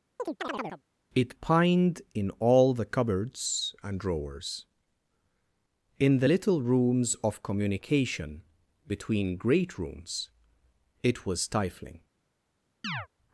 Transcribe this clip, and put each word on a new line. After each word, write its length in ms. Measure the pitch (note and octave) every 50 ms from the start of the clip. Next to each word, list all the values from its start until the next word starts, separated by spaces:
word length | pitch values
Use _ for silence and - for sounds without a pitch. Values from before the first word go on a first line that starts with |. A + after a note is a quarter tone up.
| _ _ _ - A#4+ E4+ C#4+ _ - - D4 - D3 - F#3+ D#3 _ _ _ _ _ _ _
It 240 | C3 B2 - - _
pined 580 | - - D#3+ E3 F3 F3 F3+ F3+ F3+ F3+ F3 - - _ _
in 160 | G#2+ G2+ G2 - _
all 340 | A2 A#2+ B2+ C3 C3 C3+
the 140 | B2+ A#2+ G#2
cupboards 880 | - - C3 A#2+ A2+ G2 F#2 G#2 B2+ - - - - - - - - - _
and 180 | - G2 G2+ F#2
drawers. 640 | F2+ F#2+ E2+ D2+ D2 C#2+ C#2 C#2 - - - - - _ _ _ _ _ _ _ _ _ _ _ _ _ _ _ _ _ _ _ _ _ _ _ _ _ _ _
In 200 | C#3 C#3 C#3 B2+
the 100 | C3
little 340 | C3+ E3+ F#3+ - G#3+ F#3 D3+
rooms 540 | A#2+ A#2+ B2+ B2+ B2 B2 B2 B2+ B2 A#2 -
of 280 | - - A2 - -
communication 1000 | - - G2+ G2+ G2+ G2+ G2 F#2+ - - D3+ C#3+ C3 A#2 - - E2+ D2+ D2+ E2 - _ _ _ _ _ _ _ _
between 500 | - G2+ - - - A2+ G2+ G2 F#2 F#2
great 400 | F#2 - A2+ C#3+ F#3 F#3 F3 -
rooms, 540 | - E2+ C#2+ C#2+ D#2 D#2+ - - - - - _ _ _ _ _ _ _ _ _ _ _ _ _ _
it 220 | - B2 A#2+ - -
was 160 | G2 F2+ -
stifling. 600 | - - - A2 G2+ F2+ - - - C2 - E2 _ _ _ _ _ _ _ _ _ _ _ _ _ _ _ _ - G3 D#3 - - _ _ _ _ _